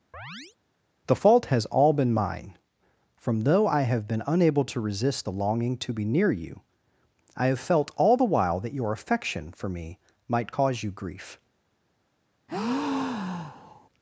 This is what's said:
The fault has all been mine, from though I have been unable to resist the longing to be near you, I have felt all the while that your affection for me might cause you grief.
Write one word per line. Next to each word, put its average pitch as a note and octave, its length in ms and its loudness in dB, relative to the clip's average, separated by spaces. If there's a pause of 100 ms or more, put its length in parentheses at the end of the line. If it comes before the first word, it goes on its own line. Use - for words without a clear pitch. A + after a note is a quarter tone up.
(1080)
The C3+ 80 4
fault A#3 320 6
has A#2 200 0
all D3 260 4
been C3 200 2
mine, F#2+ 440 -2 (580)
from A2+ 260 -2
though F3 260 4
I D3+ 160 2
have A2+ 240 0
been A2 180 -2
unable D3+ 400 4
to - 160 -4
resist G#2+ 460 -2
the F#2 80 -4
longing A#2 460 0
to - 140 -6
be G#2+ 120 -2
near D#3+ 260 2
you, E2 300 -6 (760)
I B2+ 100 2
have C3 120 2
felt D3+ 380 2
all G#3 200 4
the B3+ 80 2
while F#2+ 360 2
that A#2 120 -8
your A#2+ 200 -2
affection F#2 580 -4
for - 180 -8
me E2+ 300 -8 (300)
might A#2 240 -2
cause C3+ 320 0
you G#2+ 80 -4
grief. F#2 500 -12 (2500)